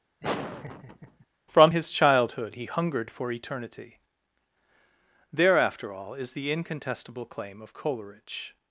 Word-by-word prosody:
"From 155 Hz, +1 st, +10 dB
his 165 Hz, -1 st, 0 dB
childhood 130 Hz, -8 st, +4 dB
he 120 Hz, -1 st, -9 dB
hungered 150 Hz, -7 st, -3 dB
for 125 Hz, 0 st, -7 dB
eternity." 120 Hz, 0 st, -10 dB, 1.3 s
There, 180 Hz, +5 st, +6 dB
after -, -, 0 dB
all, 95 Hz, +1 st, -12 dB
is 130 Hz, -1 st, -7 dB
the 145 Hz, 0 st, -4 dB
incontestable 130 Hz, -7 st, -5 dB
claim 100 Hz, -1 st, -12 dB
of 110 Hz, -, -18 dB
Coleridge. 110 Hz, -8 st, -8 dB
125 Hz, 110 wpm, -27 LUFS, 115-155 Hz, 1.3 s, From